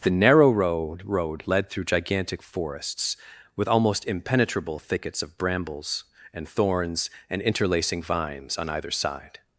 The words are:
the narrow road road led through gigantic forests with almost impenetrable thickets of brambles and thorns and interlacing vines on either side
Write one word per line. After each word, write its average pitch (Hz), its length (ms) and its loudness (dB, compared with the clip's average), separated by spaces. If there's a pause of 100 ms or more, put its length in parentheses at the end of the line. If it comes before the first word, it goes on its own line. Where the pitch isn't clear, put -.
the - 80 2
narrow 127 400 8
road 85 560 0
road 85 400 -2
led 95 240 0
through 95 140 -6
gigantic 90 580 -2
forests - 720 -6 (400)
with 104 140 0
almost 113 380 4
impenetrable 95 720 -2
thickets - 440 -6
of 76 160 -12
brambles 87 680 -4 (260)
and 80 160 -10
thorns 90 640 0 (180)
and 95 140 -4
interlacing 90 600 0
vines 76 540 -4
on 82 140 -6
either 78 220 -6
side - 480 -6 (200)